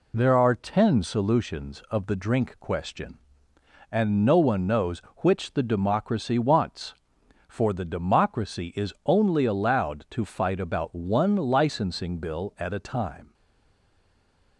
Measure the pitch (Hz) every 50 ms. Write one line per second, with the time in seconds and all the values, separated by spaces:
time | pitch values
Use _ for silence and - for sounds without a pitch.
0 | _ _ - 113 123 131 131 127 123 123 120 - - - - 190 220 220 156 110
1 | 87 - - 110 98 101 117 123 - - 85 73 69 69 69 - - _ - 107
2 | 92 - 104 95 92 107 120 131 123 - - _ - - 98 78 73 - - -
3 | 71 62 - _ _ _ _ _ _ _ _ _ _ _ _ - - _ 107 113
4 | 113 104 104 101 104 123 156 180 156 127 104 95 90 92 113 113 95 87 85 -
5 | - - _ - - 180 190 - - - _ 147 131 113 117 98 95 101 104 107
6 | - - 120 104 - - 120 120 113 127 151 160 110 69 _ - - - - _
7 | _ _ _ _ _ _ _ _ _ _ - - 117 107 98 90 92 82 82 80
8 | 85 90 110 143 196 208 - 123 101 - - - 87 85 - 101 104 95 - _
9 | _ - 160 202 214 196 165 151 131 113 101 98 101 113 131 127 98 73 76 76
10 | - _ - - 107 - - - 95 92 98 90 95 82 98 85 82 - - 85
11 | 85 92 104 127 170 202 208 196 156 123 127 135 156 151 - - 110 92 - -
12 | 95 85 87 82 87 82 78 82 92 101 _ - 87 90 98 98 _ - - 127
13 | 107 78 71 - 117 _ _ _ _ _ _ _ _ _ _ _ _ _ _ _
14 | _ _ _ _ _ _ _ _ _ _ _